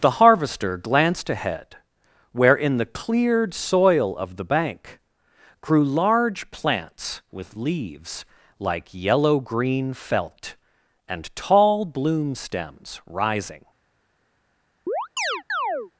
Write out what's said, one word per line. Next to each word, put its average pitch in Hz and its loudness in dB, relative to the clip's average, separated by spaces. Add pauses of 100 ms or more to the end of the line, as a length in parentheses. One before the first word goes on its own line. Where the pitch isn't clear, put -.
The 135 4
Harvester 147 4
glanced 143 0
ahead, 92 -6 (560)
where 123 6
in 139 0
the 117 0
cleared 226 0
soil 175 2
of 90 -8
the 95 -8
bank 139 -4 (600)
grew 156 2
large 202 0
plants - -6 (120)
with 92 -12
leaves 107 -8 (360)
like 87 -6
yellow 135 2
green 131 -2
felt - -6 (540)
and 87 -10
tall 208 2
bloom 147 -4
stems - -12
rising. 98 -4 (2250)